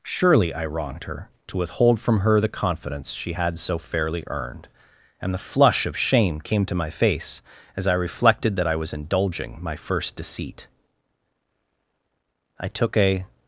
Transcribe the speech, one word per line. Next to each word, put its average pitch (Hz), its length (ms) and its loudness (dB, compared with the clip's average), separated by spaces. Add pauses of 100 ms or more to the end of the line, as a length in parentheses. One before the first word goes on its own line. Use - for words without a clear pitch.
Surely 120 500 4
I 80 120 -4
wronged 76 400 -6
her 76 240 -10 (180)
to - 100 -6
withhold 113 420 2
from 110 220 2
her 107 180 4
the 104 100 2
confidence 73 600 -4
she - 220 -6
had 85 280 -2
so 85 200 -2
fairly 80 480 -2
earned, 69 420 -8 (520)
and 95 120 -2
the 92 60 -2
flush - 460 2
of 78 120 -4
shame 90 440 2
came 101 240 0
to 95 100 -4
my 82 140 -2
face - 520 0 (340)
as 95 120 -2
I 92 60 4
reflected 101 640 2
that 87 100 0
I 80 80 2
was 80 180 -4
indulging 78 680 -2
my 82 160 -6
first - 400 -4
deceit. - 520 -6 (1900)
I 104 100 -4
took - 280 0
a 95 320 2 (180)